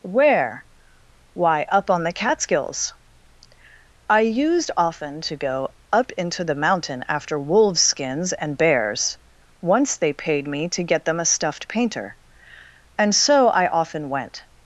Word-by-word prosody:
"Where! 265 +11 +2 0.7
why, 160 -4 +1
up 195 0 +2
on 175 -2 +1
the 165 - -2
Catskills. 245 - -1 1.2
I 215 +1 +6
used 295 +9 +1
often 160 -3 -3
to 160 -1 -5
go 135 -2 -5 0.2
up 235 +4 +2
into 180 0 -5
the 155 -4 -3
mountain 155 -4 -1
after 150 +1 -3
wolves' 180 +5 +3
skins 145 +6 +1
and 150 -3 -6
bears; 140 -10 +1 0.4
once 215 +11 +2
they - - 0
paid 145 -1 -3
me 145 +4 -5
to 180 - -3
get 170 -2 -1
them 165 0 -1
a 170 - -3
stuffed 155 -1 +1
painter, 225 -1 -4 0.8
and 210 -1 +3
so 265 +3 +6
I 185 -4 +3
often 160 -3 -3
went. 135 -1 -7
170 Hz, 145 wpm, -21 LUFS, 150-205 Hz, 1.2 s, I